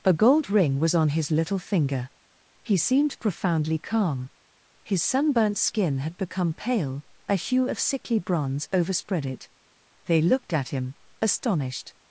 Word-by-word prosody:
A 185 Hz, -, +5 dB
gold 260 Hz, -, +4 dB
ring 170 Hz, -10 st, +3 dB
was 165 Hz, +2 st, +2 dB
on 160 Hz, -2 st, +4 dB
his 155 Hz, 0 st, -1 dB
little 165 Hz, +5 st, 0 dB
finger. 140 Hz, -10 st, -1 dB, 0.5 s
He 210 Hz, -, +1 dB
seemed 270 Hz, -, +2 dB
profoundly 165 Hz, -6 st, 0 dB
calm. 155 Hz, -, -2 dB, 0.5 s
His 190 Hz, -5 st, 0 dB
sunburnt 255 Hz, -7 st, +2 dB
skin 165 Hz, -11 st, +1 dB
had 160 Hz, +6 st, -5 dB
become 180 Hz, -4 st, -2 dB
pale: 150 Hz, -, -2 dB, 0.3 s
a 200 Hz, -, +4 dB
hue 255 Hz, +7 st, 0 dB
of -, -, -4 dB
sickly 250 Hz, -4 st, 0 dB
bronze 155 Hz, -6 st, -2 dB
overspread 175 Hz, -3 st, 0 dB
it. 130 Hz, -1 st, -8 dB, 0.6 s
They 165 Hz, -2 st, +3 dB
looked 180 Hz, +6 st, +1 dB
at 140 Hz, -5 st, 0 dB
him 130 Hz, -1 st, -4 dB, 0.3 s
astonished. 175 Hz, -, -1 dB
175 Hz, 150 wpm, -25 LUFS, 150-215 Hz, 0.6 s, A